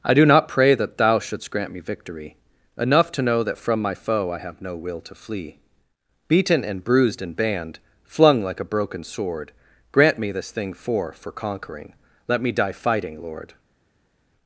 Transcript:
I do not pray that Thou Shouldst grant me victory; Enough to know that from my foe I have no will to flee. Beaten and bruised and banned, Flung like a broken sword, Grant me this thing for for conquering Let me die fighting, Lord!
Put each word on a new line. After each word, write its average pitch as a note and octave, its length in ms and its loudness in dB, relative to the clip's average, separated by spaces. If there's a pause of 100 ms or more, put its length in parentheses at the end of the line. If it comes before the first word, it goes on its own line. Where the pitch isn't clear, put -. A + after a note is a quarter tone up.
I B2+ 120 2
do D3+ 100 8
not D3 220 6
pray C3+ 260 4
that A2+ 240 -2
Thou A2+ 220 4
Shouldst - 320 -8
grant G2+ 200 -6
me F#2 80 -10
victory; E2+ 560 -12 (400)
Enough C3+ 360 0
to - 100 -6
know A#2 220 0
that G#2 160 -4
from A2+ 200 -2
my G#2 140 -2
foe G2+ 380 -2
I F2 80 -8
have E2+ 240 -12
no F2+ 160 -8
will E2 240 -8
to - 120 -20
flee. F#2 440 -10 (720)
Beaten E3+ 340 2
and F#2+ 180 -6
bruised B2 400 2
and F2 140 -8
banned, F#2+ 440 -4 (240)
Flung D3 380 6
like F#2 200 -4
a F2+ 100 -8
broken G2+ 320 -4
sword, E2 480 -8 (400)
Grant C#3+ 260 6
me G#2 140 -4
this F#2 200 -8
thing G2 200 -6
for F#2 400 -4
for - 200 -14
conquering F#2+ 640 -10 (340)
Let A#2+ 120 0
me B2 100 -2
die G2 200 0
fighting, F2+ 500 -2
Lord! D#2+ 320 -12 (920)